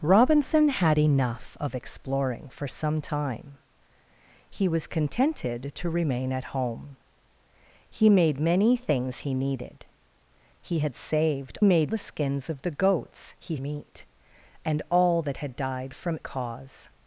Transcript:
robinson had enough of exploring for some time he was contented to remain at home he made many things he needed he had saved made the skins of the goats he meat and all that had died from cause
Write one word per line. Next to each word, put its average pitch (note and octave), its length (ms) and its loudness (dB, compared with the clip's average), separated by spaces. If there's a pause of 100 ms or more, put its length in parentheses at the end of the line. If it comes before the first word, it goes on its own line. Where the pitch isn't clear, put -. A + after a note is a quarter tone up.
robinson C#4+ 640 6
had E3 280 4
enough C3+ 640 2
of C#3 160 -4
exploring C3 760 -4
for - 160 -6
some D#3 340 -2
time C#3+ 560 -6 (920)
he - 180 -2
was D#3+ 200 0
contented C#3+ 880 -2
to E3+ 160 -2
remain C3 420 0
at C3 220 -6
home C3 420 -4 (920)
he - 220 4
made E3 300 4
many F#3 360 4
things C3 440 -2
he C3+ 160 -4
needed C3 500 -4 (760)
he E3+ 180 -2
had D3 160 -2
saved D3+ 680 -2
made F3 300 4
the G#3 160 -4
skins C#3 480 -4
of C#3 120 -6
the F3 80 -2
goats - 680 -2
he D#3+ 180 -6
meat C#3+ 520 -8 (580)
and D#3 240 0
all F3 320 2
that C#3+ 160 -4
had C3+ 180 -8
died C3 380 -6
from D#3+ 240 -4
cause B2+ 680 -8 (200)